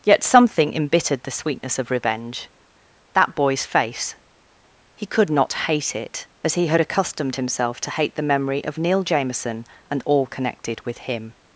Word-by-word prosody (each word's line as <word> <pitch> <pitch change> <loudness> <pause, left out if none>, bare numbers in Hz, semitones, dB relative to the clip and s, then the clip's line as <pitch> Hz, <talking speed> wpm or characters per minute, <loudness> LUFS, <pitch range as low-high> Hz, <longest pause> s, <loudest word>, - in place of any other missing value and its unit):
Yet 205 - +6
something 230 -12 +6
embittered 150 -3 +1
the 135 - -8
sweetness 130 -3 -3
of 130 -1 -4
revenge. 120 -1 -3 0.6
That - - +4
boy's 135 -1 +1
face - - -1 0.9
he 210 - -6
could 210 -4 +2
not 140 -3 +2
hate 150 -3 -1
it - - -7 0.2
as 160 -1 +2
he 175 -1 +1
had 165 +1 +3
accustomed 155 -6 -1
himself 125 -1 -2
to - - -4
hate 155 -1 -1
the 150 - -3
memory 140 -1 0
of 150 +1 -6
Neil 185 +4 +2
Jameson 125 -7 -2 0.2
and 140 -1 -2
all 145 -2 +4
connected 125 -3 -6
with 120 - -5
him. 115 -3 -7
140 Hz, 165 wpm, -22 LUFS, 125-160 Hz, 0.9 s, Yet